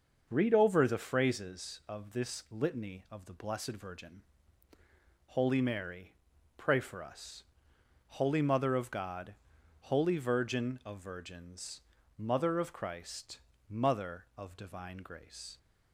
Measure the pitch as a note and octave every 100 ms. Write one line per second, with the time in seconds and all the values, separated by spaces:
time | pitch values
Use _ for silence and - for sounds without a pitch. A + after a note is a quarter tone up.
0 | _ _ _ A#2 A3 A3 G#3+ F3 B2+ A2
1 | - C3 C3 A#2 F#2 F#2 - - - G#2+
2 | G2+ A#2+ B2 - - A2 D#3 D3 G#2 F#2
3 | - A2 F#2 F2+ G#2+ G#2+ - G#2+ G2 F2+
4 | E2+ F2+ _ _ _ _ _ - - _
5 | _ _ _ - C3 C3 B2 A2 F#2 F2+
6 | F#2+ _ _ _ _ - - C3 - F#2
7 | D2 - - - - _ _ _ _ _
8 | _ - C3+ D#3 C#3+ C3+ C3 B2+ B2 G#2
9 | F#2 F2+ F2+ G#2 _ - - - - C3+
10 | E3 E3+ B2 B2 A#2 B2+ A#2+ B2+ G#2+ G2+
11 | F#2 F2+ F2 F2 F2 F2+ - - _ _
12 | _ - A2 C3 E3 E3 E3+ - G2 F2
13 | F2+ - - - _ _ - G#2+ C3+ A2+
14 | F2+ F2 - - F#2+ F#2 G2 F#2+ F2+ F#2
15 | F#2 E2 - - - - _ _ _